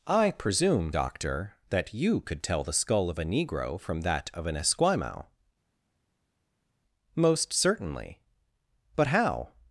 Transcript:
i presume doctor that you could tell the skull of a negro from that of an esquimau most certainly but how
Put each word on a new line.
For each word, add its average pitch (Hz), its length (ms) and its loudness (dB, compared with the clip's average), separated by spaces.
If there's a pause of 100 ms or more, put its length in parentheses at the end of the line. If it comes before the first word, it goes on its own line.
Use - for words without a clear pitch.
i 208 240 4
presume 104 600 2
doctor 76 640 -2 (140)
that - 240 0
you 156 280 0
could 76 200 -8
tell 78 220 -2
the 80 100 -6
skull 95 360 2
of 82 100 -6
a 80 60 -2
negro 82 520 -2
from 82 240 -4
that 82 320 -2
of 82 120 -8
an 80 100 -2
esquimau 92 720 0 (1900)
most 160 360 4
certainly 87 680 -2 (760)
but 147 140 2
how 131 420 0 (200)